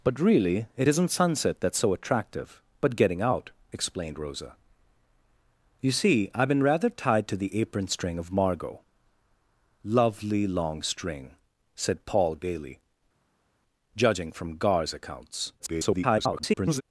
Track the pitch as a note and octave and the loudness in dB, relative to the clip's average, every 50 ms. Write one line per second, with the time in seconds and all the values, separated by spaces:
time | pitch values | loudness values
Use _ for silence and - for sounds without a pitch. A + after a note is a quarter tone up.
0 | _ C3 B2 B2 E3 A3 A3 C#3+ G2 F2 F2+ G#2 A2+ - _ - C3 C#3+ D3 F3 | _ 0 0 4 4 6 6 6 4 4 2 0 -2 -6 _ 2 2 2 4 4
1 | F3+ E3 - - F3+ F3 D#3+ - - F#2 D#2+ _ - F2+ - - - G#2 F#2 - | 2 0 2 2 2 2 2 0 0 -2 -2 _ -2 -2 0 0 0 0 0 -2
2 | - - C3 A2+ G2+ _ - - B1 - - - _ _ _ _ - C#3 A#2+ G2+ | 0 -2 -2 -2 -2 _ -10 -10 -10 -10 -16 -20 _ _ _ _ -2 -2 4 4
3 | A2+ F#2 F2 E2+ G#2+ B2+ A2 D#2 - - - _ _ _ - - - - _ F#2+ | 2 2 4 0 0 0 0 -2 -4 -12 -20 _ _ _ -8 -8 -8 -6 _ -8
4 | E2+ D#2 D2 D2+ D2+ D2 C#2 - D2+ B1 - _ _ _ _ _ _ _ _ _ | -8 -8 -8 -8 -8 -8 -8 -10 -12 -14 -18 _ _ _ _ _ _ _ _ _
5 | _ _ _ _ _ _ _ _ _ _ _ _ _ _ _ _ - C3 B2+ - | _ _ _ _ _ _ _ _ _ _ _ _ _ _ _ _ -2 0 0 2
6 | - G3+ D#3 A2 G2 - - A2 C3 C3 C#3+ C#3 C3+ C#3 D3+ E3 G3 A#3+ - - | 2 4 4 4 2 0 0 0 2 2 2 4 4 4 2 2 0 -2 -4 -2
7 | - C3 A2+ G#2+ G#2 - G#2+ F#2 G2 F#2+ - G#2+ A2 - - G#2 G2 F#2 - - | 0 2 2 2 2 -2 -4 -4 -4 -2 0 -2 -2 -2 -2 -6 -4 -4 -4 -4
8 | - F2+ E2+ E2+ E2+ F2 F#2 G2 F#2+ F#2 F2+ D#2 D2+ B1+ - - _ _ _ _ | -4 -4 -4 -4 -6 -2 0 2 2 2 0 -2 -6 -12 -12 -14 _ _ _ _
9 | _ _ _ _ _ _ _ _ _ _ _ _ _ _ _ _ - G#2 A2 B2 | _ _ _ _ _ _ _ _ _ _ _ _ _ _ _ _ -6 2 4 4
10 | A#2 A#2 G#2 - G#2 G#2 G#2 G2+ G#2 G2 F2+ F2+ E2 D#2+ D#2 D2+ D2 - - - | 4 4 0 -2 -4 -2 0 0 0 0 0 -2 -2 -2 -4 -4 -6 -6 -6 -6
11 | - F2+ D2+ C#2 C2 C2 - _ _ _ _ _ _ _ _ - - - F#2 - | -6 -8 -8 -8 -12 -16 -20 _ _ _ _ _ _ _ _ -6 -4 -4 -4 -4
12 | _ - - G#2 F2+ D#2+ D#2+ D2 - F2+ F2 D#2 D2 C2 C2+ _ _ _ _ _ | _ 0 2 2 2 2 0 -4 -6 -6 -6 -6 -8 -12 -16 _ _ _ _ _
13 | _ _ _ _ _ _ _ _ _ _ _ _ _ _ _ _ _ _ _ G#2 | _ _ _ _ _ _ _ _ _ _ _ _ _ _ _ _ _ _ _ 2
14 | A#2 A#2 G#2 F#2 E2+ D#2+ - - F2 E2+ D#2+ D#2 - G#2 F#2+ E2+ D#2+ D2+ - C#2+ | 2 2 4 2 -4 -8 -8 -10 -10 -10 -6 0 2 2 2 2 0 -2 -8 -12
15 | - - - B1 - _ - - - - _ _ - - E2 E2 D#2+ - F#2+ F#2 | -12 -12 -14 -14 -14 _ -10 -10 -10 -10 _ _ -8 -6 -4 -2 0 0 0 2
16 | F2 B2+ A2 G#2+ - - F#2 - - - - - G2 F#2+ D3+ C3+ - _ | 2 2 2 2 2 -2 -4 -4 -2 -2 -2 0 0 0 -2 -2 -6 _